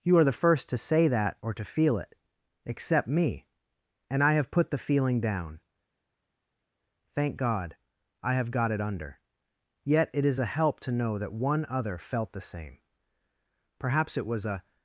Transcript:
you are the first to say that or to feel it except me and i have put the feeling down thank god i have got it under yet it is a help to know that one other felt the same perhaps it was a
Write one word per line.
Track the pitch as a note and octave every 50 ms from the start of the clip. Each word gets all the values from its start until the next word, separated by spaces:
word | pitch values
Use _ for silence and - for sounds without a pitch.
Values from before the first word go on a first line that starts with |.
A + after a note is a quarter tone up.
| _
you | F3 F3+
are | E3+ D#3
the | C#3
first | B2+ - - E3+ E3 C#3 - -
to | -
say | A#2 - - D#3+ D#3+ E3+
that | D3+ B2 A2 G#2 F#2 - _
or | - A2+
to | G#2 - G#2
feel | - - D#3 D#3+ D#3 A#2+ F#2+
it | - _ - _ _ _ _ _ _ _ _ _ _
except | - A#2+ - - - E3 D3 -
me | - C#3+ E3+ F3 C3 D#2 C2+ _ _ _ _ _ _ _ _ _ _ _ _ _ _
and | C3+ C3+
i | C#3+ D3+ D3+
have | D#3 C3 -
put | - F3 D#3+ -
the | - C3
feeling | - - C#3+ C#3 C3 B2+ B2 A#2+
down | G#2+ A2 G2+ F2+ E2+ D#2 D#2 D#2 _ _ _ _ _ _ _ _ _ _ _ _ _ _ _ _ _ _ _ _ _ _ _ _ _ _ _ _ _ _
thank | _ D3 D3 D3 -
god | - C3+ A#2+ A2+ G2 F2+ E2 - _ _ _ _ _ _ _ _ _
i | - B2+ B2+
have | C3 A#2+ A#2+
got | A#2+ B2 A#2 A2
it | A2 G2+
under | G#2 G#2+ G#2 F2 D#2 C#2+ C#2 _ _ _ _ _ _ _ _ _ _ _ _ _ _
yet | C#3 D3 D#3 D#3+ - -
it | D3 C#3
is | C#3+ C3 B2+
a | B2
help | G#2 - D3 D#3+ D3+ - _
to | - C3+
know | B2 A#2+ A#2+ A2+ G#2+
that | G2+ G#2 -
one | G#2 A2 B2 C#3 D3 D#3 D#3 -
other | B2+ C3 A2 G#2+ F2+
felt | E2+ - - - A#2 A2 -
the | - G2
same | - - - E2+ D#2 C#2+ C2+ _ _ _ _ _ _ _ _ _ _ _ _ _ _ _ _ _ _ _ _ _
perhaps | - B2 B2+ D#3 D#3 - -
it | C#3 F#2
was | G#2 A#2 G#2+ F#2+
a | G#2+ G2 F#2+ _ _ _ _